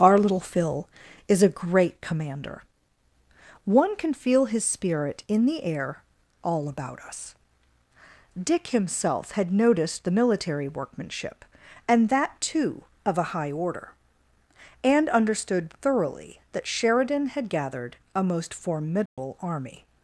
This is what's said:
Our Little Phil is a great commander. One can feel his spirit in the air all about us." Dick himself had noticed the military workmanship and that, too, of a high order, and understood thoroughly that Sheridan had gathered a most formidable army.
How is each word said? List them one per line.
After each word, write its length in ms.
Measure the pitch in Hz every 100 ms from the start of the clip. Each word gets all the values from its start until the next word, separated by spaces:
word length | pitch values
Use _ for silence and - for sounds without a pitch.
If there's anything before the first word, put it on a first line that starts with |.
Our 160 | 185 202
Little 220 | 208 151
Phil 500 | - 180 165 139 - - - - -
is 160 | 196
a 160 | 196 -
great 420 | 170 185 175 -
commander. 640 | - 160 151 139 - - _ _ _ _ _ _ _ _ - -
One 300 | - 220 370
can 200 | 415 330
feel 300 | 277 247 254
his 200 | 247 220
spirit 640 | - - 185 156 143 - -
in 180 | 214 240
the 160 | 320
air 420 | 175 151 135 - _ _ _ _
all 280 | 175 165 147
about 320 | 139 127 127
us." 340 | - - - _ _ _ _ _ _ _ - - _ -
Dick 260 | 180 339 -
himself 640 | 240 185 - 180 120 -
had 200 | - 180
noticed 540 | 196 233 185 160 - 180
the 120 | 190
military 520 | 247 214 - 147 139
workmanship 720 | 147 135 - - - - - - _ - - -
and 220 | 233 220
that, 320 | 262 311 -
too, 460 | - 320 233 - - _ -
of 120 | 175
a 180 | 160 170
high 160 | 147
order, 400 | 147 175 - - _ _ _ _ _ _ _ - _ 254
and 240 | 285 311
understood 600 | 233 220 214 - 185 160
thoroughly 680 | - 277 254 151 - 78 - _
that 120 | - -
Sheridan 680 | - 226 233 262 285 277 285
had 140 | 226
gathered 480 | 160 135 127 120 - _ 196
a 80 |
most 300 | 190 170 160
formidable 840 | - - 160 156 180 208 - 135 -
army. 480 | 180 156 127 - _ _